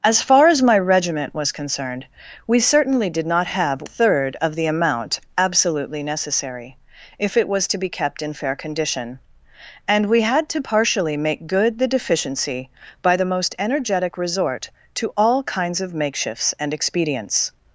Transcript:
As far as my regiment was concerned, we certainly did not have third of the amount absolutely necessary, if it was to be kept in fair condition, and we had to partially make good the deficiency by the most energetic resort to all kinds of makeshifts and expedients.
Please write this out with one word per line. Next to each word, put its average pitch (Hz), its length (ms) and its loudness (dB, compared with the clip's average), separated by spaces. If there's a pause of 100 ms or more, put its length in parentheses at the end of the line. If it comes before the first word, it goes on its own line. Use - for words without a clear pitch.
As 226 200 4
far 277 240 8
as 294 160 6
my 233 160 6
regiment 175 560 2
was 151 160 -2
concerned, 135 560 -6 (400)
we 240 120 4
certainly 262 520 2
did 160 160 -2
not 170 180 2
have 143 380 -2
third 143 560 0
of 156 140 0
the 160 140 -2
amount 156 520 0 (200)
absolutely 156 640 0
necessary, 139 720 -6 (400)
if 202 180 -4
it 226 120 4
was 196 180 0
to - 140 -6
be 180 100 -4
kept - 320 -4
in 151 120 -6
fair 139 220 -4
condition, 147 600 -6 (680)
and 208 180 2
we 226 160 4
had 254 280 0
to 320 120 -4
partially 208 560 0
make 156 300 -2
good 220 320 0
the 254 80 2
deficiency 143 840 -2 (320)
by 180 140 4
the 185 100 0
most 185 320 -2
energetic 202 600 -2
resort 175 500 -2 (240)
to - 240 -4
all 233 240 4
kinds 180 400 -4
of 180 140 -6
makeshifts 143 640 -4
and 147 120 -2
expedients. 147 800 -2 (220)